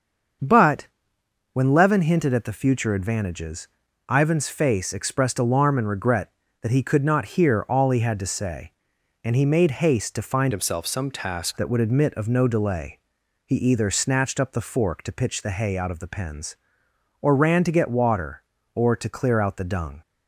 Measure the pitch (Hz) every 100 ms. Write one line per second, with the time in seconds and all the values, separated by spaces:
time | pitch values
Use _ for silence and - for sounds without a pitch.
0 | _ _ _ _ 135 226 165 143 - _
1 | _ _ _ _ _ 131 131 147 196 208
2 | 160 170 151 123 107 101 135 131 113 98
3 | 92 113 98 82 80 80 - _ _ _
4 | - 127 156 160 - - 151 98 - 92
5 | - - 131 - 120 131 143 135 107 101
6 | 120 113 85 _ _ _ 117 135 127 151
7 | 143 151 104 - 160 107 - 131 135 127
8 | 117 104 98 - 98 71 80 _ _ _
9 | _ _ 113 123 143 156 175 120 165 120
10 | - - - 131 135 98 - 87 - 131
11 | 139 - 95 87 85 - - 120 110 131
12 | 147 - 107 123 127 110 104 87 71 -
13 | _ _ _ _ _ 127 123 120 104 -
14 | - 131 135 - 131 120 - 135 101 78
15 | - - 156 - 107 92 110 92 90 87
16 | 90 - 85 76 - - _ _ _ _
17 | _ _ 147 135 156 175 175 165 143 120
18 | 120 104 76 71 _ _ _ - 120 117
19 | 113 - 131 113 101 - 90 92 78 71
20 | _ _